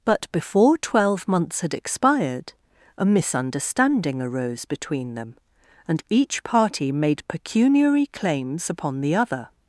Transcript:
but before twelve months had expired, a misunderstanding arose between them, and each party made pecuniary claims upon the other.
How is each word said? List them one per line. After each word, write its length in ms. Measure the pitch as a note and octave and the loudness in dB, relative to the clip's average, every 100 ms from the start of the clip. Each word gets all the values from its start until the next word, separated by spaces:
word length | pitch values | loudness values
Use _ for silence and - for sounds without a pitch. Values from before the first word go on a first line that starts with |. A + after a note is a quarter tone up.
but 240 | - G#3+ - | 0 0 0
before 460 | E3+ - G3 B3 D#4+ | -6 0 4 6 4
twelve 500 | - A#3 G3+ G3 - | 2 2 2 0 0
months 340 | F#3 E3 - | 0 0 -4
had 120 | E3 | -4
expired, 800 | - - - C4 C#4+ C#3+ B2+ - _ _ _ _ - | -6 -6 0 2 2 0 -6 -12 _ _ _ _ -2
a 80 | G3 | 2
misunderstanding 1160 | G3+ - B2+ C3 C#3 - - C4+ C#4 D#3 C3 | 2 2 -2 -2 -4 -4 0 2 2 0 -4
arose 440 | B2+ B2+ B2 A#2+ - | -4 -4 -4 -6 -8
between 480 | D3 - C#3 B2 | -8 -6 -6 -6
them, 220 | A#2 A2+ - _ _ _ _ - | -8 -12 -16 _ _ _ _ -4
and 160 | D#3+ - | -4 2
each 340 | G#3+ F3+ - | 0 2 -4
party 480 | - A#3 A3 - C#3 | 0 2 2 0 -4
made 360 | C#3+ D3+ D3 - | 0 0 0 -4
pecuniary 800 | E3 - A3 B3+ C#4 D4 C#4+ C#4+ | -10 -2 2 4 4 4 2 -2
claims 640 | - G3 C#3+ B2+ D#3 - | -2 -2 -2 -4 -6 -6
upon 320 | F3 D3+ C3+ | -4 -4 -2
the 120 | C#3 | 0
other. 360 | F3+ A#3+ C3 A2 _ | 0 0 -4 -8 _